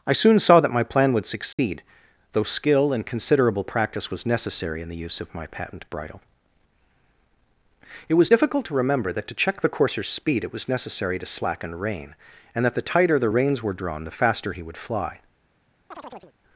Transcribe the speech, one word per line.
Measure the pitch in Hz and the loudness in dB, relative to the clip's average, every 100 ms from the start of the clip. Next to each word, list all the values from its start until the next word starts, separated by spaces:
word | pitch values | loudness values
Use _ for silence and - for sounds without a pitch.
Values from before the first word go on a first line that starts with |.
| - | 2
I | |
soon | 139 220 220 | 4 6 6
saw | - 175 | 8 8
that | 143 | 6
my | 120 | 0
plan | 113 135 135 | 0 2 4
would | 120 - | 2 -2
succeed, | 110 - - 117 76 _ _ _ _ _ | -4 -4 -2 -4 -4 _ _ _ _ _
though | 107 | -2
skill | 107 - 147 139 143 | 0 0 2 4 2
and | 123 | 0
considerable | - 120 - 143 120 101 | -4 -4 2 4 4 2
practice | 95 117 107 104 - | -4 -2 -2 -2 -6
was | 90 | -4
necessary | 117 117 101 - 85 80 | -2 -2 -2 -4 -6 -6
in | 82 | -8
the | 85 | -10
use | 82 - | -6 -6
of | 85 | -8
my | 85 80 | -10 -12
patent | - 87 90 - | -12 -12 -12 -12
bridle. | 80 76 - _ _ _ _ _ _ _ _ _ _ _ _ _ _ _ _ - - - | -12 -10 -16 _ _ _ _ _ _ _ _ _ _ _ _ _ _ _ _ -20 -20 0
It | |
was | 165 160 | 4 6
difficult | 226 302 285 - | 6 4 0 -2
to | |
remember | 139 127 139 92 | 0 0 0 0
that | 87 - | -4 -6
to | |
check | 113 - - | -2 -2 0
the | 160 | -4
courser's | - 135 - - | 2 0 0 -4
speed | - - 120 | -2 0 -2
it | 90 | -4
was | 110 - | -6 -4
necessary | 127 110 - 95 90 | -2 -2 -2 -2 -4
to | - | -2
slacken | - 92 82 85 | -2 -2 -4 -8
rein, | 85 104 90 71 - - - _ | -6 -6 -6 -12 -20 -20 -20 _
and | 117 | 0
that | 123 | 0
the | 123 | 0
tighter | - 175 180 147 | 0 2 2 2
the | 117 | 2
reins | 113 139 135 | 2 0 -2
were | 113 | -4
drawn, | 92 92 78 | -4 -6 -6
the | 80 | -10
faster | - 120 107 104 | -2 0 0 -6
he | 90 | -10
would | 82 80 | -12 -14
fly. | - 110 85 - _ _ _ _ _ _ _ 339 277 214 175 _ _ | -6 -6 -6 -10 _ _ _ _ _ _ _ -18 -16 -18 -20 _ _